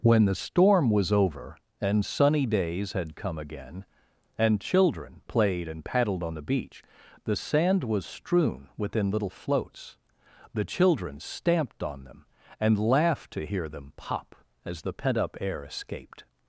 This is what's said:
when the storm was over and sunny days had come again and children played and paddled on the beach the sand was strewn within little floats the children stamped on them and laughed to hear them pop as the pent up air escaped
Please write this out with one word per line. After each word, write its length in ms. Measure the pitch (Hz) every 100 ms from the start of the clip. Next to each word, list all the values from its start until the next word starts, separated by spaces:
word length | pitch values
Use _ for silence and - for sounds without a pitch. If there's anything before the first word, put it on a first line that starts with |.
when 220 | 117 113
the 80 | 101
storm 560 | 95 - - 190 190 131
was 220 | 104 90
over 460 | 104 95 69 64 78 _ _
and 240 | 98 107 101
sunny 400 | - 143 151 127
days 480 | 101 85 87 101
had 240 | - 82 76
come 200 | 95 80
again 460 | 76 78 - 85 - _ _ _ _ -
and 200 | 113 104
children 640 | - 185 185 87 69 - -
played 400 | 120 104 90 82
and 160 | 80
paddled 400 | - 123 113 92
on 120 | 85 80
the 60 |
beach 400 | 76 135 73 - _ _ - - -
the 100 | 104
sand 480 | - 151 175 190
was 220 | 120 104 -
strewn 640 | - - 175 143 67 71 -
within 320 | 101 113 98
little 200 | 104 98
floats 680 | - - 139 - - - - _ _ _ - -
the 100 | 110
children 560 | 98 - 185 131 87 73
stamped 640 | - - - 170 139 _
on 220 | 78 69 65
them 180 | - _ _ _ -
and 160 | 110 104
laughed 540 | 110 135 170 147 -
to 140 | - 78
hear 220 | 95 80
them 240 | 76 69 -
pop 380 | - 127 - - _ _
as 180 | - 87
the 120 | 95
pent 240 | - 135 113
up 180 | 90 -
air 240 | 98 80 69
escaped 580 | - - 73 - - - _